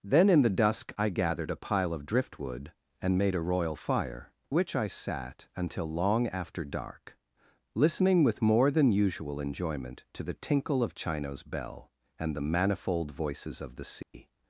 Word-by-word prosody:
Then 155 - +6
in 165 -6 +8
the 120 - +5
dusk 105 +2 +1
I 105 0 +2
gathered 85 -4 -1
a - - -2
pile 95 -4 -1
of 75 -3 -6
driftwood 75 - -3 0.3
and 95 0 +2
made 100 0 +2
a 85 - 0
royal 85 -2 0
fire, - - -3 0.2
which - - +1
I - - +1
sat 65 +2 -6
until 85 -2 -3
long 100 +9 +2
after 90 -3 -5
dark, 70 - -9 0.6
listening 170 +2 +5
with 130 - +1
more 115 +6 +6
than 140 -6 +5
usual 85 -8 0
enjoyment 70 -3 -5
to - - -6
the - - -5
tinkle 140 -2 0
of 115 - -1
Chino's 75 -3 -4
bell - - -8 0.3
and 80 -2 -2
the 75 - -4
manifold 85 0 0
voices 75 0 -5
of 65 - -10
the - - -9
sea. - - -10
90 Hz, 170 wpm, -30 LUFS, 75-110 Hz, 0.6 s, in